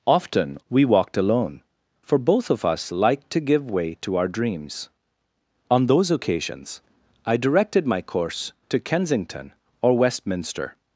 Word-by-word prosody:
Often, 70 0 +2
we 135 +3 +5
walked 105 -7 +3
alone, 100 -4 0 0.4
for 145 - +2
both 215 - +2
of - - 0
us - - -1
liked 140 +1 +1
to 165 - 0
give 145 -3 +1
way 85 -4 -3
to 95 - -4
our 90 0 +1
dreams. 90 -7 -5 0.8
On 125 0 +5
those 175 +8 +4
occasions 100 - -3 0.4
I 115 - +1
directed 160 - +2
my 95 -7 0
course 85 -1 -4 0.2
to - - +1
Kensington 145 - -3 0.3
or 125 +1 +4
Westminster. 110 -9 -2
120 Hz, 140 wpm, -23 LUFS, 90-140 Hz, 0.8 s, we